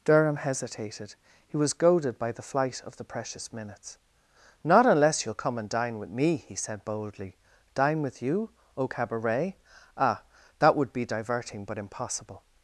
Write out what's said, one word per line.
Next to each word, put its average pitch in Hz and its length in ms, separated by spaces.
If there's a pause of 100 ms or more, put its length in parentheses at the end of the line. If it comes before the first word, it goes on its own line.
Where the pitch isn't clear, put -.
Durham 156 340
hesitated; 117 760 (320)
he - 100
was 147 160
goaded 165 440
by 117 140
the - 100
flight 131 440
of - 120
the 123 60
precious - 500
minutes. 107 440 (640)
"Not 190 220
unless 156 400
you'll 110 100
come 123 220
and 104 120
dine 117 300
with 101 100
me," 139 280
he - 180
said 104 300
boldly. 107 520 (380)
"Dine 151 260
with 139 200
you? 185 280 (280)
Au 131 100
cabaret? 117 720 (400)
Ah, 120 260 (360)
that 151 160
would 143 180
be 123 120
diverting 113 600
but 107 120
impossible!" 101 680 (200)